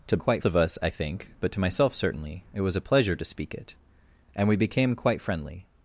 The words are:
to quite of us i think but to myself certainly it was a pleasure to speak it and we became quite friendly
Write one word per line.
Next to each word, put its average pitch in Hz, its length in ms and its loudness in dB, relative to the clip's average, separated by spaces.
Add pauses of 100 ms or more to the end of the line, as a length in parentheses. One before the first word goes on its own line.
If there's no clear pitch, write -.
to 107 100 2
quite - 280 0
of 85 100 2
us 82 260 4
i 82 80 0
think 80 500 -6
but - 120 0
to 98 80 -4
myself 95 340 2
certainly 78 500 -4 (100)
it 101 80 -4
was 95 140 0
a 90 60 0
pleasure 110 340 2
to - 80 -8
speak - 300 -8
it - 220 -16 (580)
and 101 140 2
we 107 80 4
became 120 400 0
quite - 260 -2
friendly 80 440 -6 (200)